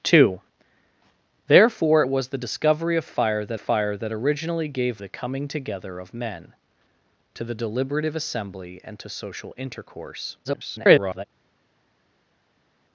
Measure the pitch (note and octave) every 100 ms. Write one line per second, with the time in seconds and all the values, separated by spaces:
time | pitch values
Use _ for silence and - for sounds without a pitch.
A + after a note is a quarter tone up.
0 | - E3 A2+ F#2 _ _ _ _ _ _
1 | _ _ _ _ - D#3 A3+ - D#3 D#3
2 | C#3 C3+ B2+ C3+ - - D3+ D#3 E3 E3
3 | D#3 - A2+ G#2+ G#2+ A2+ - A2 G#2 G2+
4 | G#2+ A2 B2+ D3+ E3 E3+ D#3 B2+ B2 G#2+
5 | G2 - B2+ C3+ C#3+ D3+ B2 G2 F#2+ F2+
6 | F2+ A#2 A#2+ F2 E2+ _ _ _ _ _
7 | _ _ _ - A#2 A2+ A2+ A#2 C3+ D3
8 | D#3 D#3 - A#2 G2+ F#2+ F2+ F2+ - G#2+
9 | G#2 - G#2 - F#2+ - C3 - - -
10 | D#2 - - - - C#3+ - G#3+ G3+ D3+
11 | F#2+ F#2 G2 _ _ _ _ _ _ _
12 | _ _ _ _ _ _ _ _ _